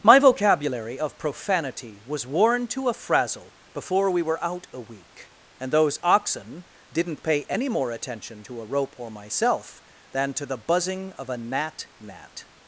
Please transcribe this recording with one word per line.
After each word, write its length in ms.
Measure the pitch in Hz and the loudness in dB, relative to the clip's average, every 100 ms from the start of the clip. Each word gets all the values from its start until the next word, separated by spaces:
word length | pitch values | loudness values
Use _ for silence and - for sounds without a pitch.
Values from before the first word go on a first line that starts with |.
My 140 | 202 269 | 10 10
vocabulary 800 | 269 - 202 165 147 123 110 131 | 8 6 4 4 0 -4 -6 -4
of 200 | 151 - | -6 -2
profanity 800 | 156 - - 180 143 - 117 101 110 | -6 -4 0 0 0 -8 -14 -16 -8
was 180 | 147 | -6
worn 400 | 127 156 220 240 240 | -2 2 4 2 -2
to 200 | 269 262 | -2 -2
a 40 | |
frazzle 600 | - - 151 123 107 92 - - | -4 2 2 2 -4 -12 -20 -12
before 380 | 147 - 185 196 | -10 0 2 2
we 140 | 180 | 2
were 200 | 160 160 | 0 -2
out 240 | 170 180 - | -2 -6 -10
a 80 | 131 | -14
week, 500 | 110 107 - - - - - - | -12 -16 -20 -20 -20 -20 -20 -8
and 120 | 131 | 2
those 280 | 151 156 - | 4 4 2
oxen 640 | 175 202 - 120 101 151 - - - | 4 4 2 -6 -8 -14 -16 -20 -6
didn't 300 | - 170 151 | -2 -2 -4
pay 220 | 160 147 | 0 0
any 260 | 139 202 277 | 0 -4 -2
more 220 | 185 127 | -2 -2
attention 520 | 113 - 113 - 107 | -4 -6 -8 -10 -16
to 180 | 107 120 | -12 -10
a 60 | 110 | -2
rope 280 | 139 139 - | -2 -2 -6
or 140 | 117 | -12
myself 720 | 107 104 - 233 131 - - - - - | -12 -8 0 2 0 -4 -20 -20 -20 -6
than 200 | 135 139 | -2 -2
to 120 | 135 135 | -4 -6
the 100 | 127 | -6
buzzing 540 | - 175 175 190 190 | 0 0 0 -6 -8
of 140 | - 127 | -10 -8
a 80 | 123 | -8
gnat 500 | 117 131 156 - - - | -4 -4 -4 -8 -16 -16
gnat. 480 | 107 90 71 - - - | -16 -16 -16 -18 -18 -20